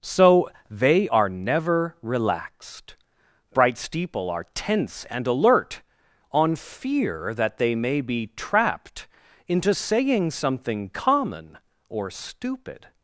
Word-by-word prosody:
So 180 -1 +6 0.2
they 140 - +4
are 110 -2 +4
never 165 - -1
relaxed. 115 -1 -5 0.6
Bright 125 -2 +4
steeple 160 - -5
are 85 +1 -5
tense 210 -2 -2
and 125 +1 -6
alert 125 0 +3 0.5
on 160 +3 +3
fear 265 - -4
that 110 -1 -2
they 120 0 +1
may 125 +5 -1
be 120 -4 -4
trapped - - -1 0.4
into 180 +3 +2
saying 220 -4 +1
something 125 -8 -4
common 275 - -1 0.3
or - - -6
stupid. 255 +1 -10
145 Hz, 110 wpm, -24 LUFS, 115-180 Hz, 0.6 s, So